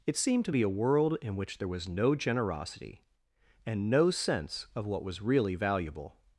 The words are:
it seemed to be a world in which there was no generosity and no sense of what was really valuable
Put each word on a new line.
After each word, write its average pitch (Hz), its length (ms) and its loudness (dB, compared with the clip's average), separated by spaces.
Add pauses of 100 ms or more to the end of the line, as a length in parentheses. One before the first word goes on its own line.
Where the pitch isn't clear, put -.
it 151 100 -2
seemed 247 280 2
to 180 60 -2
be 135 120 2
a 101 80 4
world 143 520 2
in 101 140 -4
which 98 220 -4
there 98 100 -4
was 90 220 -6
no 113 260 2
generosity 101 880 -4 (600)
and 107 240 -2
no 156 200 6
sense - 640 -4
of 110 120 -6
what 101 180 -4
was 92 180 -8
really 107 340 2
valuable 87 680 -2 (160)